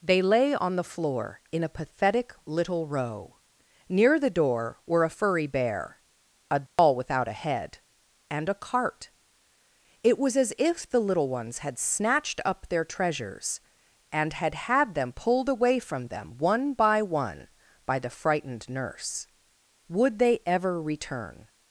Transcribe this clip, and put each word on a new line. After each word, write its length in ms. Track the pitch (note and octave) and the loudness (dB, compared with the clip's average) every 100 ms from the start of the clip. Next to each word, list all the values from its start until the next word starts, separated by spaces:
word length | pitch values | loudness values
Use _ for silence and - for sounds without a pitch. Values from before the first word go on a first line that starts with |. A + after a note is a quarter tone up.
They 180 | E3 F#3 | 4 2
lay 320 | F#3+ A3+ C#4 | 4 4 4
on 220 | C#4+ F3+ F3+ | 2 -2 -2
the 60 | |
floor 580 | E3+ - D#3 B2+ G#2+ - _ | -6 -4 -2 -2 -6 -10 _
in 120 | E3 | -4
a 60 | D#3+ | -4
pathetic 640 | - D3+ _ G3 A#3 A#3+ - | -6 -12 _ 2 2 -4 -14
little 420 | - D#3 F3 F3 D#3 | -6 -2 -2 -2 -2
row. 500 | C#3+ A#2+ G#2+ F#2+ _ _ _ _ _ _ | -4 -4 -8 -14 _ _ _ _ _ _
Near 320 | F#3 A#3 D#4 | 4 6 6
the 120 | C4+ | 2
door 480 | F3 C#3+ A#2+ A2+ - - | 2 2 2 -2 -8 0
were 160 | E3+ | 2
a 80 | D#3+ | 2
furry 340 | - G#3 F3 | 2 0 2
bear, 560 | D3 C3+ A#2+ G2 - - _ _ _ _ _ | 0 0 0 -2 -6 -12 _ _ _ _ _
a 100 | C#3+ | -2
doll 360 | C3+ - D#3+ | 0 4 4
without 320 | B2+ - C3 A#2 | 4 0 0 -2
a 100 | G#2+ | -4
head, 420 | D#3+ B2 D#2 - _ _ _ _ _ | -4 -4 -6 -14 _ _ _ _ _
and 220 | D3+ D#3+ | -4 -4
a 60 | |
cart. 560 | G3 - B3+ A#3+ - - _ _ _ _ _ _ _ _ _ | -4 -2 -2 -2 -6 -20 _ _ _ _ _ _ _ _ _
It 140 | A#3 A#3+ | 2 4
was 180 | C4+ | 2
as 200 | B3 A#3 - | 2 0 2
if 320 | D#4 E4+ - | 0 0 0
the 100 | B3 | 0
little 300 | G3+ F3+ C#3 | 2 2 0
ones 300 | B2 A2+ - | -2 -6 -8
had 180 | C#3+ B2 | -8 -4
snatched 640 | - - G#3+ C#4+ - - | -2 0 2 0 -2 -4
up 260 | - F#3 - | -4 -4 -2
their 160 | E3+ | -2
treasures, 760 | D#3+ - F3+ C#3 G#2 - - - _ _ _ _ _ | -2 -2 -2 -2 -8 -8 -8 -8 _ _ _ _ _
and 220 | D#3 D#3 | -2 -2
had 220 | - D#3+ | -2 -4
had 400 | - - C4 C#4 | -4 0 2 2
them 180 | D3+ B2+ | -2 -4
pulled 340 | - A#3 B3+ C4 | -4 0 0 0
away 300 | B3 B3 B3+ | 2 2 2
from 300 | - C3+ B2 | -2 -8 -6
them 300 | - D#2+ A#2+ | -10 -12 -2
one 360 | E3 A3+ C#4+ | 2 2 0
by 300 | B3 G#3+ G#3+ | 2 4 4
one 460 | G#3 D#3 A#2 D2 - _ _ _ | 0 -2 -2 -8 -16 _ _ _
by 140 | - C3 | -4 -4
the 100 | B2 | -4
frightened 580 | - D#3+ D3+ C3+ A#2+ - | -2 0 0 -2 -12 -8
nurse. 600 | C3 B2 - - - - _ _ _ _ _ - | -6 -6 -8 -10 -10 -14 _ _ _ _ _ -6
Would 280 | F3 B3+ G#3+ | 2 2 4
they 220 | A#3+ A#3+ - | 2 2 0
ever 340 | F3+ F#3 F3 | 0 0 -2
return 720 | D3+ D3+ - C3 F#2+ A#1+ A2+ _ _ | -4 -6 -6 -8 -8 -14 -20 _ _